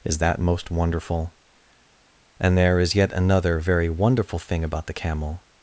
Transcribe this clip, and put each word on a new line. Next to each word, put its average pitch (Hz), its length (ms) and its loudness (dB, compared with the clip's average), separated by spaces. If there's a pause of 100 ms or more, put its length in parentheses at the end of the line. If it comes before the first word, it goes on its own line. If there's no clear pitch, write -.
Is 80 140 -4
that 82 220 0
most 87 320 -2
wonderful? 82 600 -2 (1080)
And 90 180 4
there 90 220 4
is 90 160 0
yet 98 160 4
another 90 480 2
very 85 300 2
wonderful 101 500 0
thing 82 240 -4
about 80 240 -6
the 80 60 -10
camel. 78 520 -6 (200)